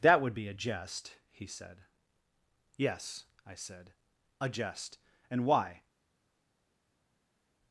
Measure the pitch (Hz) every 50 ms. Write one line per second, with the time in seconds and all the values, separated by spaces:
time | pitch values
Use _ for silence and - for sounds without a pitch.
0 | - 160 175 156 139 123 104 110 107 101 101 101 113 120 107 90 87 - - -
1 | - - - - _ _ _ - 101 92 - - 92 90 92 95 92 _ _ _
2 | _ _ _ _ _ _ _ _ _ _ _ _ _ _ _ - 135 127 92 -
3 | - - - - - _ _ - _ 101 95 - - - 95 90 87 90 - _
4 | _ _ _ _ _ _ _ _ 135 131 107 110 117 95 85 - - - - _
5 | _ _ _ _ _ _ 123 123 123 131 147 123 98 90 87 - _ _ _ _
6 | _ _ _ _ _ _ _ _ _ _ _ _ _ _ _ _ _ _ _ _
7 | _ _ _ _ _ _ _ _ _ _ _ _ _ _